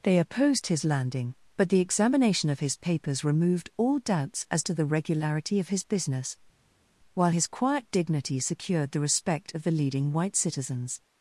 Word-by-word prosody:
They 190 -3 +5
opposed 260 - +2
his 170 -7 0
landing, 130 -4 -2 0.2
but 200 -3 +3
the 190 - +5
examination 210 - +3
of 140 -1 -2
his 140 -2 -1
papers 155 -4 -2
removed 165 +4 +1
all 260 +6 +2
doubts 185 - -2
as 165 - +1
to 185 - -2
the 160 -2 0
regularity 155 +4 -1
of 180 - -4
his 195 -2 -1
business, 145 - -3 0.8
while 175 -2 +4
his 170 -2 +2
quiet 265 0 -1
dignity 155 -7 -1
secured 155 0 -2
the 155 - -2
respect 160 +4 0
of 160 - -7
the 170 - +1
leading 140 -2 0
white 175 +5 -1
citizens. 135 -7 -1
165 Hz, 170 wpm, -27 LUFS, 145-190 Hz, 0.8 s, They